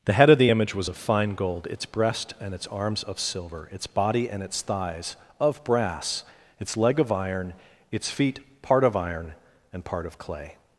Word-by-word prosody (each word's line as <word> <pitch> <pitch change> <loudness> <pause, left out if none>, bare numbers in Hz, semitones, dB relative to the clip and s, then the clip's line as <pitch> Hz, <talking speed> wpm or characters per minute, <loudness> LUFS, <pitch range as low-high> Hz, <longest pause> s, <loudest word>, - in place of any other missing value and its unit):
The - - +3
head 140 +2 +9
of 150 - +10
the 125 -2 +8
image 110 -2 +3
was 95 -2 -2
of 90 - -6
fine 105 -2 +1
gold, 90 -3 -4
its - - -7
breast 115 +1 -1
and 100 -1 -9
its 90 -1 -8
arms 105 +1 -3
of - - -10
silver, 85 -4 -4
its - - -8
body 115 +4 0
and 100 -3 -7
its 95 - -3
thighs 90 -5 -5 0.2
of 150 0 +1
brass, 115 - 0 0.4
its - - -5
leg 120 +7 +3
of 145 -8 +2
iron, 95 -2 -3 0.4
its - - -3
feet 135 -1 0 0.2
part 130 0 +4
of 120 -6 +4
iron 85 -3 -6 0.4
and 90 -1 -11
part - - -5
of - - -12
clay. - - -11
105 Hz, 200 wpm, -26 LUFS, 90-120 Hz, 0.4 s, of